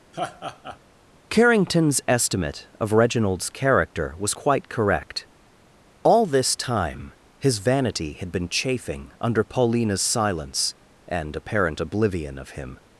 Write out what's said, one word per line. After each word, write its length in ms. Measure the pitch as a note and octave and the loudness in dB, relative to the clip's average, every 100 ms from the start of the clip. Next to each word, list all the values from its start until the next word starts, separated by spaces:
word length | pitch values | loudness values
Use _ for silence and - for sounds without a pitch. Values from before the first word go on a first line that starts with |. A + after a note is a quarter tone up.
| _ - D#3+ - D#3 - C#3+ - _ _ _ _ _ | _ -8 -8 -8 -16 -14 -18 -18 _ _ _ _ _
Carrington's 680 | A3 A#3+ A3+ F3 E3+ D#3+ C3+ - | 4 6 6 4 2 2 0 0
estimate 600 | B2 - G2+ D2+ - - - | 0 0 -2 -4 -6 -18 -8
of 140 | A2 | 2
Reginald's 560 | G#2+ A#2 A#2+ G#2 F#2 - | 4 4 2 0 -2 -6
character 640 | - C3+ A2+ D#2+ - C#2+ D#2+ | -2 2 2 2 -4 -6 -4
was 160 | G#2 | -6
quite 380 | - D3 C3+ - | -2 0 -2 -2
correct. 580 | - G2+ F2+ - - - _ _ _ _ _ _ _ | -2 0 0 -2 -14 -14 _ _ _ _ _ _ _
All 220 | D#3 G#3+ G#3 | 4 4 4
this 300 | C3+ B2 - | 2 2 -2
time 600 | - A2+ E2 C2 C#2 - _ _ | -2 -2 -2 -6 -16 -18 _ _
his 180 | C#3 A2 | 0 0
vanity 540 | G2 C3+ A#2+ - D#2 | 0 2 0 -2 -8
had 160 | D2 F#2 | -8 -6
been 180 | F2+ F2 | -4 -4
chafing 640 | - C3 B2+ - C#2+ C#2+ - | -4 -4 -4 -6 -10 -12 -6
under 240 | A#2 A2 | 0 0
Paulina's 600 | G#2 - A#2 A#2 A2 G2 | 0 0 2 2 0 0
silence 720 | - A#2+ G#2 E2+ C#2 - - - _ _ - | 0 0 0 -2 -6 -4 -6 -6 _ _ -8
and 280 | F2 D2+ D2+ | -6 -6 -10
apparent 440 | - G#2+ F2 D2+ | -4 0 0 -2
oblivion 580 | D#2+ G#2 A2 F2+ D2 C2+ | -4 0 0 -2 -8 -10
of 120 | C2 | -14
him. 300 | - C2 B2+ _ | -14 -14 -16 _